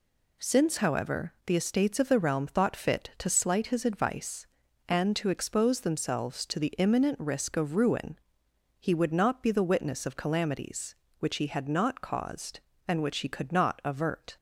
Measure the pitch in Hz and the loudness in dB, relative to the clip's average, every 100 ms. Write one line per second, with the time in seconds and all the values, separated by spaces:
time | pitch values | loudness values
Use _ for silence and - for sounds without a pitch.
0 | _ _ _ _ - 254 320 - 190 139 | _ _ _ _ 2 4 4 2 0 0
1 | - 139 165 _ - 170 - 190 208 - | 0 -4 -4 _ -2 0 0 0 2 2
2 | 262 247 165 135 143 - 196 - - - | 2 4 2 0 0 0 0 0 -2 -2
3 | - - 185 - 180 190 226 240 240 202 | -4 -8 0 0 2 0 0 -2 -2 0
4 | 127 143 - - - _ _ _ - 175 | -2 -2 -10 -12 -16 _ _ _ -2 0
5 | 190 208 202 175 - 214 226 254 175 156 | 0 0 0 -2 -2 2 2 2 -2 -2
6 | - 120 123 - - 160 156 - 190 240 | -2 -2 -4 -8 -10 -4 -4 2 2 4
7 | 285 - 147 135 - 165 147 165 240 147 | 2 0 -4 -4 -4 -2 0 2 2 2
8 | - 156 _ _ _ _ _ _ - 165 | -4 -14 _ _ _ _ _ _ 0 2
9 | 165 160 220 254 226 208 175 185 151 127 | 2 4 2 2 0 2 2 2 0 -4
10 | 139 - 151 160 160 139 - - - - | -6 -4 -2 0 0 -2 -6 -10 -10 -14
11 | _ _ 156 - 147 147 135 156 240 - | _ _ -2 0 -2 -2 0 2 2 -2
12 | - - - - - - _ _ - 165 | -4 -4 -4 -10 -12 -14 _ _ -2 0
13 | 147 - 143 - 135 180 151 - 143 135 | 0 -2 -6 -6 0 2 2 0 -6 -2
14 | 160 - - - | -4 -4 -12 -16